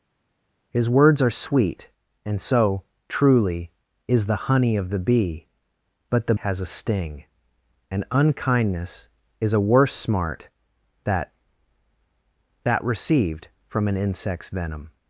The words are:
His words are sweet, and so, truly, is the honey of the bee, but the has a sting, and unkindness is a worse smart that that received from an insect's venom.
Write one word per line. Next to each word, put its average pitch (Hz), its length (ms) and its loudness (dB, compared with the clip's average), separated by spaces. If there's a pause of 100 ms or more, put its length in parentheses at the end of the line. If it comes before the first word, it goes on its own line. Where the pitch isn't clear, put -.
(720)
His 120 160 0
words 143 320 6
are 127 100 4
sweet, - 600 0 (340)
and 104 160 -4
so, 104 440 0 (240)
truly, 101 640 2 (360)
is 117 180 2
the 104 220 -2
honey 123 300 2
of 92 100 -4
the 98 100 -4
bee, 95 500 -2 (600)
but 120 200 -2
the 117 120 2
has 95 200 -4
a 92 60 -4
sting, 82 600 -6 (680)
and 98 180 -4
unkindness 123 1000 -2 (320)
is 107 140 0
a 107 60 4
worse 123 340 2
smart 90 540 -2 (560)
that 92 280 -2 (1300)
that 120 200 0
received 110 680 -2 (180)
from 104 180 -2
an 101 100 0
insect's 95 520 -4
venom. 80 420 -6 (200)